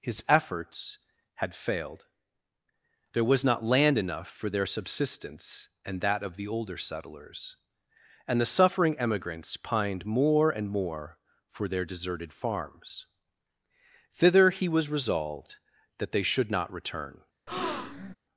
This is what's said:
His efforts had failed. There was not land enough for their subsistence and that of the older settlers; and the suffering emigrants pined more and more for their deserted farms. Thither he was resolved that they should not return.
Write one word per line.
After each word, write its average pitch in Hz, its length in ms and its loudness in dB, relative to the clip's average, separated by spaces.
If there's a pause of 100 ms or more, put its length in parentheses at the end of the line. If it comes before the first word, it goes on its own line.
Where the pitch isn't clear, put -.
His - 260 -4
efforts - 680 0 (380)
had 90 180 -2
failed. 80 540 -4 (1040)
There 117 100 2
was 127 220 4
not 123 180 4
land 131 360 4
enough 87 280 -4
for - 220 -6
their 98 160 0
subsistence - 1040 -6 (160)
and 95 160 -6
that 101 220 0
of 92 140 -8
the 101 100 -6
older 104 280 -4
settlers; - 840 -10 (680)
and 120 140 2
the 117 100 2
suffering 180 460 4
emigrants 92 600 -2
pined 101 460 -2
more 151 460 4
and 104 220 -2
more 80 480 -4 (300)
for - 180 -4
their 92 180 -2
deserted 85 480 -6
farms. 82 720 -6 (1040)
Thither 185 380 8
he 180 180 0
was 160 220 2
resolved 85 680 -2 (420)
that 104 140 -4
they 101 100 2
should 110 260 0
not 95 240 0
return. 73 500 -8 (1120)